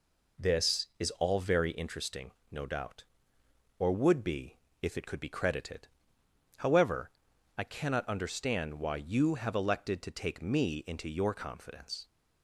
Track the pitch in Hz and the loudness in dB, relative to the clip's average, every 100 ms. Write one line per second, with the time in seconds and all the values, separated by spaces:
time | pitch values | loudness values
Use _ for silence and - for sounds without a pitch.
0 | _ _ _ - 92 85 - - - _ | _ _ _ -2 2 4 4 0 -4 _
1 | 90 - 87 98 92 87 82 - 85 82 | -6 0 2 2 4 4 4 0 -6 -6
2 | - 67 65 _ _ 73 69 73 65 - | -8 -8 -12 _ _ -8 -4 -4 -6 -12
3 | - _ _ _ _ _ _ _ 90 95 | -20 _ _ _ _ _ _ _ 2 4
4 | 147 160 98 73 65 - _ _ - - | 4 4 0 -4 -6 -18 _ _ -4 -4
5 | - 76 73 - 92 73 - - - _ | -6 -8 -8 0 0 0 -6 -14 -16 _
6 | _ _ _ _ _ - 131 165 143 67 | _ _ _ _ _ -4 4 6 4 0
7 | - _ _ _ _ - 98 - 151 127 | -6 _ _ _ _ -8 -8 -6 -2 0
8 | - 101 87 - 131 104 78 76 76 76 | 0 -2 -2 -4 -2 0 -2 -2 -2 -2
9 | 76 113 156 147 113 104 98 101 - 92 | 0 2 4 2 0 0 2 0 0 -2
10 | - - 87 - 85 147 107 76 - 80 | -4 -4 -4 -4 0 2 2 -2 -6 -6
11 | 82 78 101 104 78 69 - - - - | -4 0 0 0 -8 -8 -14 -16 -10 -12
12 | - _ _ _ | -12 _ _ _